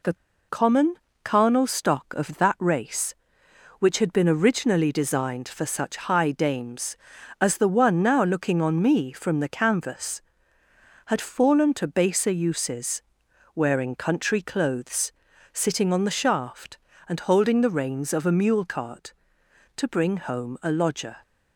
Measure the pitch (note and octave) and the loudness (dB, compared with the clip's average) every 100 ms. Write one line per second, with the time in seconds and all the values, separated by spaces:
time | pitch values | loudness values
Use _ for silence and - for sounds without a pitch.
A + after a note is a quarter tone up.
0 | - - _ _ _ - A3+ B3 D#4 F4 | -4 -6 _ _ _ 0 2 4 2 0
1 | _ _ - G#3 A3 B3 C4 - F#3+ C#3 | _ _ 0 2 4 2 0 -2 0 -2
2 | _ - D3+ D3+ F#3+ - F3 D3 G#2+ - | _ -8 -8 0 0 2 0 0 -4 -8
3 | - - _ _ _ _ - _ F#3+ - | -8 -10 _ _ _ _ -20 _ 2 2
4 | G3+ G3 E3+ D#3 G#3 - A#3+ F3 D#3 D3+ | 0 4 4 4 4 2 0 2 2 0
5 | C#3+ C#3 C3 B2 B2 - - - C#3 - | 0 -2 -2 -6 -12 -8 -6 -4 -6 -6
6 | - F3+ D#3 C3+ D3+ C3 A#2+ A#2+ - - | 0 2 2 0 -2 -2 -8 -10 -10 -12
7 | - - - - G3 - G3+ G3+ B3 E3+ | -20 -20 -20 -2 -2 2 2 4 4 4
8 | G#3 C#4 F#3 F#3 - E3+ D#3+ D#3+ A3 C#4 | 2 2 2 0 0 0 2 2 2 2
9 | C3 B2+ - D3+ C#3+ - A3+ G3+ C3 - | 0 -6 -2 -2 -2 0 0 0 -4 -10
10 | - - _ _ _ _ _ _ _ - | -10 -12 _ _ _ _ _ _ _ -20
11 | - A3+ - - C4 D4 D4+ C#4 D#3 F3+ | -6 -4 -4 2 4 6 4 0 -2 0
12 | F3 F3 G#3+ F3+ E3+ D#3+ - A#2+ A#2+ - | 0 0 -2 0 -2 -2 -6 -6 -6 -8
13 | _ _ _ _ _ - D3 C3+ B2+ B2 | _ _ _ _ _ -2 2 2 -2 -4
14 | - E3+ - G#3+ - G3 D3+ B2+ - - | -2 -2 0 -2 -2 -2 0 -2 -6 -6
15 | - _ _ _ _ - - - F#3+ F3+ | -6 _ _ _ _ -4 -2 0 0 2
16 | G3+ - C4+ F3 B2 - - - _ - | 0 0 0 0 -4 -14 -20 -20 _ -20
17 | - E3+ - F#3+ G#3+ A#3 A#3+ D#3+ C3+ C3+ | -10 -6 2 4 4 2 2 0 -4 -6
18 | C#3+ D#3+ E3+ F3 G#3 A3 F#3 - A#2 A#2+ | -4 -2 2 2 2 0 -2 -8 -8 -12
19 | - _ _ _ _ _ _ - C4+ F3+ | -20 _ _ _ _ _ _ -8 -4 0
20 | E3 F#3+ - B2 B2 B2+ E3 D#3 E3 - | 0 -2 -4 -6 -6 -6 -4 0 0 -2
21 | A#2 A2 _ _ _ | -12 -16 _ _ _